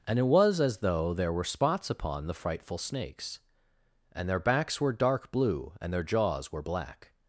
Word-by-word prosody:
And 110 +3 +1
it 125 - +4
was 185 +8 +6
as 135 -8 +2
though 85 -3 0
there 85 -1 -1
were 90 +1 -1
spots - - 0
upon 70 +2 -5
the 90 - -3
frightful - - -6
snakes: - - -6 0.7
and 90 +1 -6
their 95 0 +1
backs 145 +8 +1
were 140 -2 +2
dark 130 +2 +1
blue 130 +1 0
and 85 +1 -6
their 90 - 0
jaws 110 +7 0
were - - -7
black. - - -7
110 Hz, 190 wpm, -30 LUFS, 90-130 Hz, 0.7 s, was